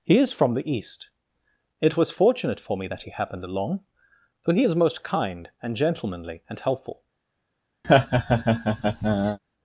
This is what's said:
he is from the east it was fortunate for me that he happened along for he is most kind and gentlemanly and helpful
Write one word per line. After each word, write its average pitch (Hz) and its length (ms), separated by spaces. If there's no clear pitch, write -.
he 185 140
is 269 140
from 131 220
the 139 160
east - 400
it 156 160
was 165 160
fortunate 180 480
for - 180
me 92 100
that 92 180
he 98 80
happened 92 340
along 98 360
for 170 100
he 220 100
is 185 140
most 170 280
kind 92 460
and 117 140
gentlemanly 92 720
and 110 120
helpful - 420